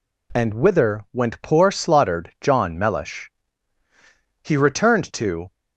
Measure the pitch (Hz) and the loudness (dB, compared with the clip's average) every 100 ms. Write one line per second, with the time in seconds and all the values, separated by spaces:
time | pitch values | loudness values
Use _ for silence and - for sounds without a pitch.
0 | _ _ _ 120 113 104 180 175 113 107 | _ _ _ -2 -2 0 2 2 0 -2
1 | - 120 120 - - 156 190 - - 151 | -8 -4 -4 -4 0 2 2 0 2 4
2 | 110 85 85 _ - 131 92 82 107 80 | 4 -2 -6 _ 0 0 0 -2 -2 -2
3 | - - - _ _ _ _ _ _ _ | -8 -14 -18 _ _ _ _ _ _ _
4 | _ _ _ _ - 147 143 - 220 220 | _ _ _ _ -4 0 0 2 2 2
5 | - - 110 82 90 _ _ | -2 -6 -4 -4 -10 _ _